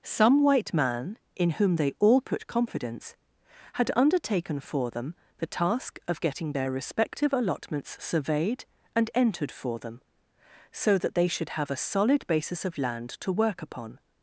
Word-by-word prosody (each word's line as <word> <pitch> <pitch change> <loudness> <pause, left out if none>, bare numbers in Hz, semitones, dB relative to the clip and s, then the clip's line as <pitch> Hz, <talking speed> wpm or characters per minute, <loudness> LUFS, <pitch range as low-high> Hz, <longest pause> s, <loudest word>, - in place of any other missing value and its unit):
Some 250 +7 +5
white 275 -8 +4
man 135 - 0 0.2
in 175 -2 +2
whom 185 +2 +2
they 145 -4 +1
all 235 +6 +7
put - - -5
confidence 125 - -3 0.6
had 245 - +1
undertaken 220 - +2
for 130 -3 -3
them 125 +9 -6 0.2
the 165 - -4
task 175 +10 -2
of 175 -3 -3
getting 155 0 -2
their 135 -2 -1
respective 225 - -1
allotments 180 - -2
surveyed 160 - -1 0.3
and 230 -1 +3
entered 220 - +2
for 120 -3 -5
them, 115 +2 -11 0.7
so 205 -3 +3
that 180 - -3
they 175 0 +4
should 175 - -3
have 145 -2 -3
a 140 - -2
solid 215 - +2
basis 165 +2 -1
of 175 -4 -4
land 120 -3 -3
to 190 - -1
work 220 -1 +1
upon. 120 -7 -11
175 Hz, 160 wpm, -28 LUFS, 140-225 Hz, 0.7 s, all